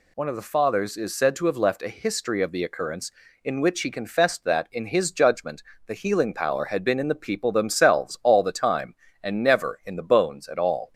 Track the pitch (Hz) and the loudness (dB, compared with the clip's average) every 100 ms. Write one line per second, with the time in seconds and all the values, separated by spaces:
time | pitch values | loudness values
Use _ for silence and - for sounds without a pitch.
0 | _ - 147 113 - 151 143 104 104 107 | _ -8 -6 -6 -2 2 2 2 -2 -6
1 | 104 - 135 135 170 131 101 92 101 - | -8 2 2 2 -2 2 0 0 -10 -6
2 | 220 214 - 104 92 90 85 - 82 85 | -6 -4 -2 0 0 -2 -4 -4 -6 -6
3 | - _ - _ 135 135 160 175 139 120 | -10 _ -20 _ -6 0 0 0 -6 -8
4 | 107 - 175 - 90 80 - 120 110 175 | -4 0 0 0 0 0 -2 -8 -2 -2
5 | 180 - 131 117 80 76 - - - 107 | -2 4 4 4 -8 -16 -20 -20 -12 -8
6 | 196 196 120 - 78 67 76 101 98 127 | -2 0 0 -2 -2 -2 -2 -2 -2 -2
7 | 147 151 - 98 120 107 110 - 156 76 | -2 -4 -4 -4 0 0 0 4 4 4
8 | 64 - 120 107 92 - 123 80 65 _ | -2 -2 4 4 4 -2 0 0 -4 _
9 | _ _ 101 104 127 123 69 - - 87 | _ _ -6 0 2 2 0 -8 -10 -12
10 | 85 120 80 71 - 85 90 71 - | 4 4 4 -6 -10 -2 -2 -2 -6